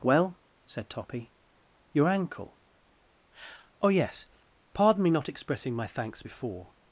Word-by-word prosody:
"Well?" 170 +9 +5 0.3
said - - -9
Toppy. 120 -1 -9 0.6
"Your 145 +1 +6
ankle?" 185 -2 -1 1.2
"Oh, 200 - +6
yes. 195 -2 +1 0.5
Pardon 205 0 +6
me 175 - +6
not 160 -2 +2
expressing 135 -4 -4
my 115 -1 -3
thanks 110 -2 -7
before. 90 -8 -10
150 Hz, 120 wpm, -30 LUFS, 120-185 Hz, 1.2 s, Your